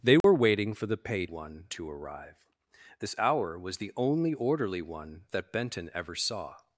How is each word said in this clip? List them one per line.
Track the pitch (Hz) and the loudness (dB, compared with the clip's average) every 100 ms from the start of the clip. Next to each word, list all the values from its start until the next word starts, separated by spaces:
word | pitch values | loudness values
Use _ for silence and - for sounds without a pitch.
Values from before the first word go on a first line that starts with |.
They | 123 147 | 8 8
were | 196 | 8
waiting | 170 113 104 104 | 8 6 4 0
for | 107 107 | -2 -4
the | 110 | -4
pay | - 104 | -2 -4
one | 87 82 78 78 85 | -4 -8 -12 -14 -12
to | - 80 | -10 -8
arrive. | 71 71 73 73 _ _ _ _ _ - - | -10 -10 -12 -16 _ _ _ _ _ -20 -10
This | 107 - | -8 0
hour | 113 147 90 85 | 2 2 -2 -4
was | 92 90 | -8 -6
the | 101 - | -8 -2
only | 131 156 165 | 0 2 0
orderly | 151 120 151 107 90 | 0 0 0 0 -2
one | 80 80 78 80 _ | -6 -10 -12 -16 _
that | 98 - | -6 -4
Benton | 113 120 - 85 | -4 -4 -6 -8
ever | 87 87 | -8 -8
saw. | 85 - 107 76 - _ | -4 -4 -4 -10 -14 _